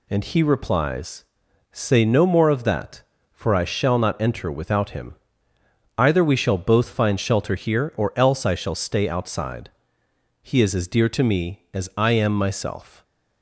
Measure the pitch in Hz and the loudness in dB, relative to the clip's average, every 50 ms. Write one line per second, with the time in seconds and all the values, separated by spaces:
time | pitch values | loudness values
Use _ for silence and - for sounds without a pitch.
0 | _ _ 104 101 - - - 170 160 147 143 123 - - 101 85 76 69 64 64 | _ _ -4 -4 -4 0 0 0 2 2 0 0 0 -2 -2 0 0 -2 -4 -6
1 | 87 - - - _ _ _ _ _ _ _ _ _ _ _ - - - 135 117 | -8 -10 -16 -20 _ _ _ _ _ _ _ _ _ _ _ -14 -2 2 4 4
2 | 113 110 117 139 175 185 175 165 160 151 147 131 117 113 90 69 - - - - | 4 4 4 4 4 4 4 4 4 4 2 0 0 -2 -2 -2 -4 -10 -18 -20
3 | _ _ _ _ _ _ _ _ - 120 104 90 87 - - - - 131 123 120 | _ _ _ _ _ _ _ _ 0 2 2 2 0 -2 -4 -2 0 2 2 2
4 | 117 104 - - 110 120 117 - - 85 71 71 82 - 107 101 101 - - - | 2 0 0 0 -2 -2 -2 -2 -6 -6 -6 -6 -4 -2 -2 -2 -2 -4 -8 -12
5 | 62 60 - _ _ _ _ _ _ _ _ _ _ _ _ _ _ _ _ - | -12 -12 -16 _ _ _ _ _ _ _ _ _ _ _ _ _ _ _ _ 2
6 | 120 143 160 180 175 151 139 123 - 123 104 87 87 - 113 117 120 - - - | 2 4 4 4 4 2 2 0 2 0 0 0 2 4 4 4 2 0 -2 0
7 | 117 107 101 95 - - 120 104 - - 101 - - 113 107 117 139 165 - - | 0 0 0 -2 0 0 0 0 0 -2 -6 -4 -2 -2 -2 -2 -2 -4 -4 -4
8 | 107 101 - 120 127 131 139 - - 104 87 - - - 80 - - - - 104 | -4 -2 0 2 2 2 2 0 -2 -2 -2 -2 -4 -6 -6 -6 -6 -4 -2 -2
9 | 101 85 82 90 - - - - 76 65 62 58 - - _ _ _ _ _ _ | -2 -2 -4 -6 -8 -8 -8 -8 -8 -8 -10 -12 -16 -20 _ _ _ _ _ _
10 | _ _ _ _ _ _ _ _ _ - - 131 110 95 92 92 87 - - 117 | _ _ _ _ _ _ _ _ _ -2 2 2 2 2 0 -2 -4 0 0 0
11 | 113 113 - - 135 117 104 90 85 87 98 _ _ _ - 95 92 - _ 101 | 0 0 0 0 0 2 0 0 -2 -6 -8 _ _ _ -8 -8 -8 -8 _ -2
12 | 107 117 117 110 107 104 104 101 98 98 95 - - - - - - - - - | 0 2 2 2 2 0 0 0 0 -2 -4 -6 -8 -8 -10 -10 -16 -20 -20 -20
13 | _ _ _ _ _ _ _ _ | _ _ _ _ _ _ _ _